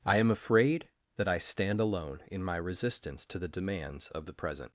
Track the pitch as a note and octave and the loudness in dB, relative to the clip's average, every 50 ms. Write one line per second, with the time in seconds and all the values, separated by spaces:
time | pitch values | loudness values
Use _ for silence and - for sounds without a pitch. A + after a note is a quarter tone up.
0 | _ - G#2 G#2+ A2 A2+ G#2+ - - - A2+ A2 A#2+ C#3+ D#3+ E3 - _ _ _ | _ 4 4 6 6 4 4 2 2 4 6 6 6 6 2 -2 -4 _ _ _
1 | _ _ _ - G2+ F#2+ F2 F2 - - - - G2 G2 G#2 G#2+ A2 G#2+ G2+ F2+ | _ _ _ -2 0 0 2 2 2 0 2 2 2 2 2 2 2 2 0 -2
2 | D#2 C#2+ C2+ - - - F#2+ F#2 F#2 F#2 F2 F2 E2+ F2+ F2+ - - - - - | -4 -6 -10 -12 -12 -8 -6 -4 -2 -2 -2 -2 -2 -2 -2 0 0 0 0 -2
3 | - - C#2 - - - - F#2 F2+ E2 - F#2 F#2 G2 G2 F2 D2 C#2+ C#2+ C#2+ | -4 -6 -8 -8 -10 -8 -6 -6 -6 -4 -4 -4 -2 -2 -2 -4 -6 -8 -8 -8
4 | - - - D#2+ D2 C#2+ D2+ - - E2 D2 C#2 B1+ - | -8 -8 -8 -8 -8 -10 -10 -6 -6 -6 -4 -6 -8 -10